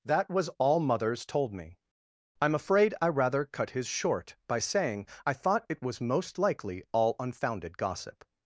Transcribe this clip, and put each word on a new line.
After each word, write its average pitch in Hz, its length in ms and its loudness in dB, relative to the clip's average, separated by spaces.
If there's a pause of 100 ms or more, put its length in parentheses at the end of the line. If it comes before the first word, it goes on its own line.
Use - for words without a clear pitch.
"That 165 260 0
was 175 280 0
all 143 220 4
mothers 117 460 0
told 139 280 -2
me. 87 240 -12 (640)
I'm 151 140 2
afraid 202 460 4
I 170 80 2
rather 139 360 2
cut - 260 -4
his 127 140 -2
short - 500 -2 (120)
by 120 100 0
saying 117 500 -2 (180)
I 143 80 0
thought 196 360 0
it 156 120 -6
was 123 200 -4
most 135 380 -2
likely 131 520 -2
all 113 280 4
unfounded 117 580 -4
gossip. - 480 -6 (200)